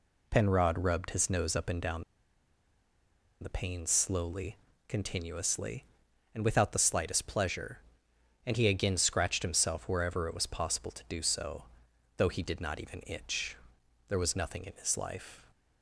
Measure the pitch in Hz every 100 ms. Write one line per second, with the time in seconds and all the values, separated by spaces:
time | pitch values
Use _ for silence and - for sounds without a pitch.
0 | _ _ _ 123 101 95 87 87 90 87
1 | 92 - - 90 82 - 90 85 87 82
2 | 85 _ _ _ _ _ _ _ _ _
3 | _ _ _ _ - - 92 90 82 -
4 | - 90 85 92 92 - _ _ - 110
5 | 95 92 82 85 - - 101 127 - _
6 | _ _ _ 113 107 117 107 - - 90
7 | 82 - - 110 92 - - - - _
8 | _ _ _ _ - 113 110 98 101 90
9 | - - 90 - 90 87 - 82 - 90
10 | 87 90 82 - - - 80 - 87 -
11 | - 85 - - 76 76 - - _ _
12 | _ - 98 - 85 82 78 76 - 87
13 | - 87 - - - - - _ _ _
14 | _ 98 87 95 82 - - - - -
15 | 50 - - - - _ _ _